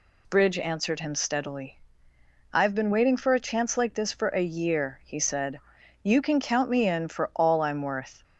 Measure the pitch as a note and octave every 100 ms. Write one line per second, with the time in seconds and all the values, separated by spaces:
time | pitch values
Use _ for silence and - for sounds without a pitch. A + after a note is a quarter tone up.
0 | _ _ _ G3 G3 F3+ E3 D#3+ - D#3
1 | F3+ G3 - D3 D3 C#3 C3+ - - _
2 | - _ - _ _ - G3+ G3+ G#3+ G#3
3 | B3+ B3+ C4 B3+ - A3+ A#3 - A#3+ -
4 | G#3+ - A3 F#3+ F3 E3 E3+ D#3 C3+ C3+
5 | - D3+ D#3 C#3+ C#3 C3+ _ _ - _
6 | G3 B3 C#4 D4 - A#3+ C4 B3 G#3 E3+
7 | E3 - D#3 - E3 D#3+ D3+ D3 C#3+ C3+
8 | C3 - _